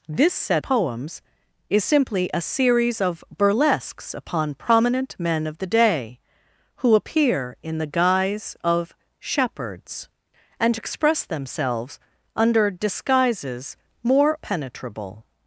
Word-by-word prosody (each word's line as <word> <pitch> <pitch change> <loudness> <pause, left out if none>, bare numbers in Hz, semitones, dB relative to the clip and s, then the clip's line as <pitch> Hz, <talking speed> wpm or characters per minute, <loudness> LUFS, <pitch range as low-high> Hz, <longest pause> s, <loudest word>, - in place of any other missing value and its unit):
This 300 - +3
set - - 0
poems 160 - -2 0.5
is 210 -1 +2
simply 220 -10 +2
a 175 - 0
series 240 0 +2
of 180 -4 -1
burlesques 210 +9 +1
upon 155 -4 -3
prominent 245 - +2
men 165 -3 -1
of 155 +1 -9
the 190 - -4
day, 170 - +2 0.6
who 235 -4 +5
appear 215 - +1
in 160 0 -5
the 160 - -2
guise 185 +6 0
of" 170 0 0 0.3
shepherds," - - -4 0.5
and 230 0 +3
express 300 +7 0
themselves 130 -5 -4 0.3
under 225 -2 +3
disguises 205 - -1 0.3
more 280 +5 +4
penetrable. 110 - -7
190 Hz, 115 wpm, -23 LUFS, 155-235 Hz, 0.6 s, who